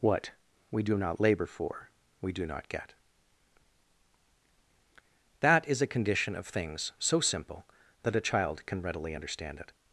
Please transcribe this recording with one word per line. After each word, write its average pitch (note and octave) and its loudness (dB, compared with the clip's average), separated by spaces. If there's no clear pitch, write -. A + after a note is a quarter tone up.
What G#2+ 2
we A2 0
do G#2 2
not F2+ 0
labor G#2 6
for - -8
we F#2+ -2
do F2+ -4
not D2+ -8
get. - -8
That D#3 6
is C3 2
a C#3 4
condition G#2 0
of F#2+ -10
things D#2+ -6
so - 2
simple E2 -4
that A2 0
a G#2+ 4
child E2+ 0
can F#2+ -4
readily E2 -6
understand D#2 -10
it. - -14